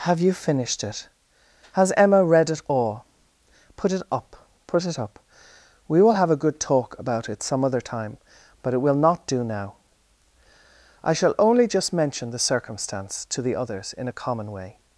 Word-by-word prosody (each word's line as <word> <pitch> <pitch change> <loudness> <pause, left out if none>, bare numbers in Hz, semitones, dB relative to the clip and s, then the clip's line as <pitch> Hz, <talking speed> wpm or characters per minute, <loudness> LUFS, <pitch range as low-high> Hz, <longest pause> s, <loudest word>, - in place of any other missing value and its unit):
Have 175 -1 +2
you 185 +2 +4
finished 135 -9 -2
it? 105 0 -8 0.6
Has 190 0 +4
Emma 200 -2 +7
read 160 -1 +5
it 160 -1 -4
all? 120 -5 -1 0.7
Put 200 - -1
it 190 -1 -2
up, - - -5 0.3
put 175 -1 0
it 170 -3 -5
up; 105 0 -9 0.7
we 165 +4 +5
will 225 +2 +7
have 180 -5 +2
a 155 - +4
good 155 0 -1
talk 130 -5 0
about 115 -3 -4
it 105 -2 -8
some 135 -1 0
other 130 -2 0
time, 110 -3 -9 0.5
but 125 - -2
it 125 - +1
will 140 0 +3
not 165 +3 +3
do 130 -2 -1
now. 100 -4 -7 1.3
I 160 - +2
shall 160 - +2
only 235 +3 +6
just 195 -3 0
mention 145 -8 -2
the 125 - -9
circumstance 105 -6 -3
to 135 - -4
the 125 -1 -2
others 110 -5 -7
in 130 - -8
a 125 - -9
common 110 -4 -6
way." 95 -2 -14
135 Hz, 185 wpm, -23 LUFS, 115-170 Hz, 1.3 s, Emma